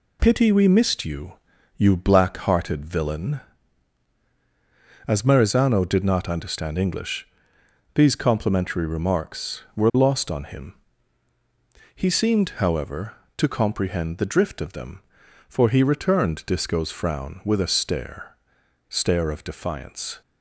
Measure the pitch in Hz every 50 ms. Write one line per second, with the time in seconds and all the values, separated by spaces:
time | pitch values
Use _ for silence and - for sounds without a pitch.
0 | _ _ _ _ - 226 226 - 233 220 202 202 202 190 185 214 240 - - -
1 | - 80 73 69 76 90 - _ _ _ _ _ _ _ _ - 104 101 95 87
2 | 92 98 98 95 92 90 - - - - 92 85 78 - 82 71 73 82 87 85
3 | 76 76 76 76 87 127 147 135 - _ _ _ _ _ _ _ _ _ _ _
4 | _ _ _ _ _ _ _ _ _ _ _ _ _ _ _ _ _ _ - _
5 | - - 113 101 107 131 139 131 113 101 - 127 135 135 117 98 92 90 - 95
6 | 95 98 95 87 - - 87 85 78 - - - 82 78 78 87 95 92 - -
7 | - - - - - _ _ _ _ _ _ _ _ _ _ _ _ _ _ -
8 | 151 143 123 - - 127 113 107 - 104 95 92 90 - - 92 82 78 80 80
9 | 82 92 92 82 76 - - - - - - - - _ _ 104 107 113 117 127
10 | 131 135 139 - - - 85 71 71 - - - 65 - - _ _ _ _ _
11 | _ _ _ _ _ _ _ _ _ _ _ _ _ _ _ _ - _ _ -
12 | - 185 - - 220 226 233 214 196 - - - 101 87 85 78 71 65 71 78
13 | 101 110 - _ _ _ _ - - 139 - - 113 104 - - 98 92 98 90
14 | 82 82 82 - 104 98 - 170 202 - - - 85 - - 71 62 60 - -
15 | _ _ _ _ _ _ _ - _ _ - - 123 110 120 131 131 135 147 -
16 | - - 190 185 123 85 78 - - - 92 85 - - - 82 80 78 - -
17 | - 85 76 69 69 71 82 92 - 104 107 98 92 82 - - - - 90 67
18 | 62 - - - - - _ _ _ _ _ _ _ _ _ _ _ _ - -
19 | - - 90 87 85 78 76 - - - 78 - - 90 78 67 64 - _ -
20 | - - - - _ _ _ _